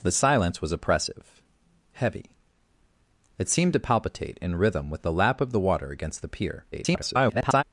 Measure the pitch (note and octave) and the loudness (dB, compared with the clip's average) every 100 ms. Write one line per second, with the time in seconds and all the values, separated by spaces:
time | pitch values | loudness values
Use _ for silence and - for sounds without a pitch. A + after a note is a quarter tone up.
0 | F#2 - C#3 C#3 F2 - D#2 E2 - D#2+ | 0 2 4 4 2 -2 -6 -4 0 0
1 | - - - _ _ _ _ _ _ - | 0 -10 -20 _ _ _ _ _ _ -2
2 | A#2+ - - _ _ _ _ _ _ _ | -2 -2 -18 _ _ _ _ _ _ _
3 | _ _ _ - - - F3 D3+ - A2+ | _ _ _ -6 0 2 4 2 2 0
4 | - - - - F2+ F2 G#2+ - C#2+ D#2 | 0 -8 -10 -6 -4 2 2 2 -4 -4
5 | E2+ E2 G#2+ C3 B2+ A2+ F#2 D#2 C#2 C#2+ | -2 2 2 2 0 2 2 0 -2 -8
6 | D#2+ - - - F#2 - _ - - F3+ | -8 -8 -12 -6 -6 -6 _ -6 -2 -2
7 | - B2 B2+ G#2 - C3+ D3 | -2 2 2 2 2 2 2